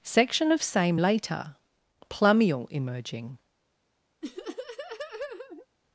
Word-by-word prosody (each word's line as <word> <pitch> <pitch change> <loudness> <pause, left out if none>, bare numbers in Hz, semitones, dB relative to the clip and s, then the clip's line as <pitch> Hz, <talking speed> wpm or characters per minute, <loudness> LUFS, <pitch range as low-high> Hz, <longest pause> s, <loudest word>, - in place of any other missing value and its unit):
Section 260 +7 +2
of 325 -1 +1
same 175 -4 +1
later, 165 -5 -1 0.5
plumule 205 - +3
emerging. 125 -3 -9
170 Hz, 60 wpm, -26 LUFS, 130-220 Hz, 0.5 s, plumule